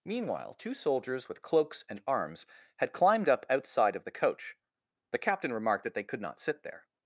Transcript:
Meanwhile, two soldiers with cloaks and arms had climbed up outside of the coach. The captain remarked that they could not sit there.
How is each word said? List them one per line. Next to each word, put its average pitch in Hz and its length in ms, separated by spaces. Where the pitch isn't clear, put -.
Meanwhile, 151 520
two 233 180
soldiers 131 560
with - 140
cloaks 156 440
and 104 200
arms 87 400
had 127 140
climbed 196 380
up 123 200
outside 120 460
of 95 80
the - 80
coach. - 440
The - 80
captain 190 340
remarked 110 300
that 113 100
they 107 120
could 113 160
not 90 180
sit - 240
there. - 240